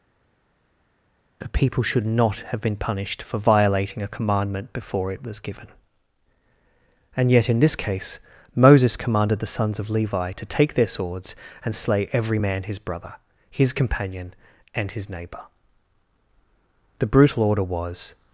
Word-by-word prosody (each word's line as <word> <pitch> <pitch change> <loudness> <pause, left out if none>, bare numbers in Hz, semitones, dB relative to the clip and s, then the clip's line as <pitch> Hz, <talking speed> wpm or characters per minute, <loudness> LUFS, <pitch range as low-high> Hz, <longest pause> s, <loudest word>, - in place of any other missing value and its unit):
The - - -9
people 130 -2 0
should 115 0 0
not 115 -2 +1
have 115 -3 -5
been 110 -3 -2
punished 100 -1 -5
for 115 - -6
violating 100 -2 +2
a 100 - -9
commandment 100 -3 -3
before 95 -6 -5
it 95 - -11
was 110 -3 -6
given. 100 -2 -12 1.5
And 125 -1 +2
yet, 120 -1 +5
in 115 - +2
this 155 +4 +7
case, 95 -3 -3 0.3
Moses 130 -2 +8
commanded 105 -2 0
the 110 - -4
sons 105 0 0
of 105 +1 -7
Levi 100 -4 -2
to - - -9
take 150 0 +1
their 120 - +4
swords 95 +2 -4 0.3
and 110 - -3
slay 100 -3 +1
every 110 -1 0
man 95 -3 -2
his 100 -1 -7
brother, 90 -5 -10 0.4
his 135 -2 +3
companion, 95 -9 -4 0.4
and 100 -3 -4
his 105 -3 -8
neighbor. 85 -3 -12 1.6
The - - 0
brutal 135 0 +5
order 105 -2 +1
was 85 -1 -6
105 Hz, 145 wpm, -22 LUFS, 95-115 Hz, 1.6 s, Moses